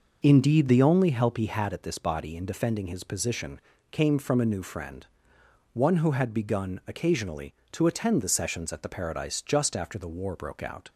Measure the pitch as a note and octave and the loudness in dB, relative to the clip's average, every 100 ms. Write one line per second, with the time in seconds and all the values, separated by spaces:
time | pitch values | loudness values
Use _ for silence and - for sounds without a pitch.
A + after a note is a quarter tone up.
0 | _ _ D3 C#3+ C#3 D#3 C3 B2 C3+ F3+ | _ _ 8 8 8 4 6 6 8 6
1 | F#3 A#2+ A#2+ - G#2+ A2 G2+ F2+ - - | 4 2 0 0 -4 -2 -4 -4 -8 -4
2 | F2 D#2+ D#2 E2 F#2+ F#2+ A#2+ G#2+ F#2 F2+ | -2 -4 -6 -8 -8 -2 -2 -2 -6 -10
3 | - G2+ A#2 A2+ C#2+ C#2+ _ _ _ - | -8 -4 -4 -4 -8 -12 _ _ _ 0
4 | D3+ C#3+ - B2+ A2+ G2+ F2+ F2 C#2 C2 | 2 2 2 2 2 -2 -6 -10 -10 -14
5 | - _ _ _ _ _ _ A#2 C#3+ F3+ | -20 _ _ _ _ _ _ 0 2 4
6 | D#3+ C3+ B2 A2 G#2+ G#2 F#2+ F#2 - - | 2 0 -2 -2 -2 -2 -2 -8 -10 -4
7 | E3+ D#3+ G2 D2 C#2+ _ _ - E3 - | -2 0 -2 -8 -12 _ _ 0 0 0
8 | A3+ G3 - - E2+ F2+ E2 D#2+ - - | 0 0 0 -2 -2 -6 -8 -8 -10 -8
9 | E2 D2 D2 - - C#3+ C#3 G2 E2+ G2 | -6 -6 -6 -8 -2 0 0 -4 -6 -8
10 | E2+ E2+ F#2+ E2 C#2+ - - - - | -10 -8 -8 -6 -10 -10 -10 -12 -18